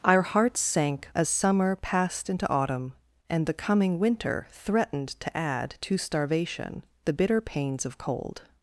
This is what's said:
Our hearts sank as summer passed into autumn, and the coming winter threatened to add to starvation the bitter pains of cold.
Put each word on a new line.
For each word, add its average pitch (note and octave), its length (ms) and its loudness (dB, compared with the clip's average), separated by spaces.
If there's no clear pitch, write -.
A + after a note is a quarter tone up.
Our F#3 200 6
hearts A3+ 360 2
sank D3 540 0
as E3 160 0
summer F#3+ 460 2
passed - 520 -2
into F#3 220 -2
autumn, C3 420 -2
and D#3+ 160 2
the D#3+ 80 -2
coming F#3+ 440 2
winter A3 520 0
threatened G3 720 -2
to - 140 -6
add C#3 460 -4
to - 140 -2
starvation D#3 880 -2
the D3+ 80 2
bitter G3 280 2
pains C#3 460 -4
of B2+ 120 -8
cold. - 440 -6